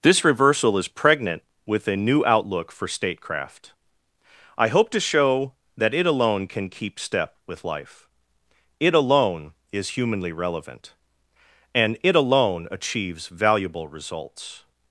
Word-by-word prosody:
This 180 -1 +6
reversal 140 -7 +4
is 90 - -3
pregnant - - +2 0.2
with 105 0 -3
a - - 0
new 120 +9 +2
outlook 110 -4 +1
for - - -8
statecraft. 70 - -7 0.8
I 115 - +4
hope 220 - +3
to 215 - 0
show 135 -6 +2 0.3
that 110 - +1
it 180 - +1
alone 115 - +1
can 95 +1 -7
keep 100 +2 -10
step - - -4
with - - -13
life; - - -10 0.7
it 170 +3 +4
alone 125 - +3 0.2
is 100 -2 -5
humanly 110 -8 -3
relevant; 85 +1 -8 0.8
and 110 -1 +3
it 190 0 +4
alone 125 - +3
achieves 90 -8 -6
valuable 95 -3 0
results. 75 -4 -12
110 Hz, 135 wpm, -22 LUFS, 90-135 Hz, 0.8 s, This